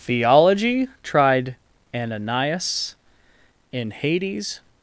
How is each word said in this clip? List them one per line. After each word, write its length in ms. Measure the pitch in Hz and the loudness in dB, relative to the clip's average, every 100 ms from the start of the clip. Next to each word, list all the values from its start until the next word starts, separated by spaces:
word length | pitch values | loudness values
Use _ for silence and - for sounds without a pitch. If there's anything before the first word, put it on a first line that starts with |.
"Theology?" 800 | - 120 117 139 175 202 233 254 262 _ | -2 0 6 6 6 4 0 -2 -4 _
tried 520 | - 151 139 131 127 127 _ _ _ | -2 2 4 2 -2 -12 _ _ _
Ananias. 1000 | 123 117 110 104 123 139 175 - - - - _ _ _ _ _ _ _ | -8 -6 -6 -4 -2 -2 -4 -6 -6 -8 -12 _ _ _ _ _ _ _
"In 200 | 127 110 | -8 -8
Hades?" 680 | - 147 175 196 208 202 - _ _ | -6 -2 -2 -4 -6 -10 -12 _ _